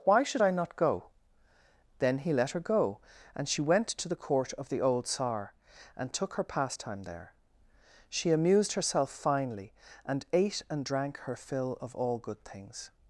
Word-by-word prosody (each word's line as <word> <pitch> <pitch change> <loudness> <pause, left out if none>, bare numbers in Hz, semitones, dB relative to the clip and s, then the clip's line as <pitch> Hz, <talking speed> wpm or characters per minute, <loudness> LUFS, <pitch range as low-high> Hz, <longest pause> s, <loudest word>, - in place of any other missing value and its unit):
Why 205 +6 +7
should 280 -6 +1
I 195 -2 +7
not 175 -2 -2
go." - - +1 0.9
Then 130 0 +3
he 160 +3 -1
let 125 0 +3
her 175 - -3
go, 170 - +1 0.3
and 140 +1 -5
she 155 - +2
went 180 +9 +4
to - - -2
the 175 -2 -5
court 135 -3 +1
of 140 -2 -10
the - - -2
old 125 -2 +2
Tsar, 115 -6 -2 0.4
and 125 0 -6
took 195 -1 -2
her 195 - -1
pastime 125 - -4
there. 85 -1 -13 0.7
She 170 - 0
amused 190 +7 +5
herself 145 -8 +2
finely, 130 -8 -2 0.3
and 135 +1 -3
ate 195 +3 +3
and 145 -3 -3
drank 140 +1 -2
her 125 - -7
fill 130 -1 -5
of 125 -1 -11
all 120 -1 -1
good 110 -2 -10
things. 100 0 -13
140 Hz, 180 wpm, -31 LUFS, 125-175 Hz, 0.9 s, Why